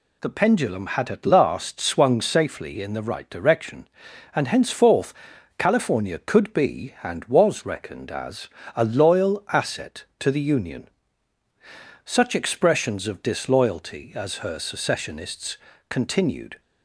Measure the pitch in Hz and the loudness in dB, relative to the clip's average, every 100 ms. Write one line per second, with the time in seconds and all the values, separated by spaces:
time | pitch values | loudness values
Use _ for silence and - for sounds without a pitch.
0 | _ _ 135 - 220 214 117 92 98 - | _ _ -10 2 4 4 2 -4 -6 -4
1 | 123 98 - 185 95 90 - - - - | -4 -4 6 6 6 2 -8 -6 -4 2
2 | 135 120 - 165 147 - 76 73 101 107 | 4 4 2 0 0 -4 -10 -8 -6 -6
3 | 107 113 - 92 120 160 - - - _ | -6 -8 -10 -2 2 2 -2 -16 -20 _
4 | - - - - 131 226 240 - 233 143 | -20 -20 -6 -4 0 2 0 4 6 6
5 | - - - - _ - 175 233 - 123 | 0 -16 -20 -20 _ -2 0 0 0 -2
6 | 101 82 - 220 208 - - 131 135 - | -2 -6 2 2 2 0 0 -2 -12 -10
7 | 90 85 82 143 214 - 98 82 - 64 | -10 -8 2 4 4 0 -8 -8 -10 -16
8 | 65 69 64 - - - - - 110 123 | -10 -8 -8 -12 -18 -20 -10 -2 0 6
9 | 156 180 196 202 - 151 - - - - | 6 6 2 -2 0 -2 -2 -10 -14 -18
10 | - _ 139 143 143 139 87 131 - _ | -20 _ -2 0 0 -2 -2 -12 -16 _
11 | _ _ _ _ _ _ - - - - | _ _ _ _ _ _ -20 -20 -20 -20
12 | - - 247 165 - - 175 151 - 101 | -2 0 2 0 -4 2 2 2 -2 -4
13 | 101 95 - 101 - 131 120 85 - 76 | -6 -6 -4 -4 2 4 4 0 -12 -16
14 | - 120 98 - 101 78 - - - 117 | -12 -10 -10 -8 -8 -8 -10 -6 -4 -4
15 | - 78 87 - - - - _ _ - | -6 -10 -12 -12 -12 -14 -20 _ _ -6
16 | 117 - 170 - 57 - _ _ | -2 -2 -2 -4 -14 -20 _ _